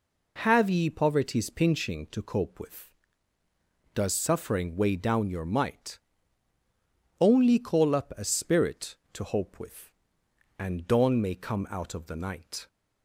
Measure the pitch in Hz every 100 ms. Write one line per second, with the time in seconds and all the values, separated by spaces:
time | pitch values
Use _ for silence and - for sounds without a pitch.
0 | _ _ _ - 220 233 202 180 165 -
1 | 151 147 127 120 - - 170 156 - 78
2 | 82 - - 107 82 - - - - _
3 | _ _ _ _ _ _ _ _ _ -
4 | 98 - - 165 - 101 87 85 104 92
5 | 113 113 104 87 82 117 131 - - -
6 | _ _ _ _ _ _ _ _ _ _
7 | _ _ 185 254 247 233 240 165 151 143
8 | - - 101 - - 170 90 - - -
9 | _ - 101 110 95 - - - - _
10 | _ _ _ _ _ - 95 90 87 117
11 | 127 123 98 92 - 104 92 98 85 90
12 | 80 82 92 85 _ - - _ _ _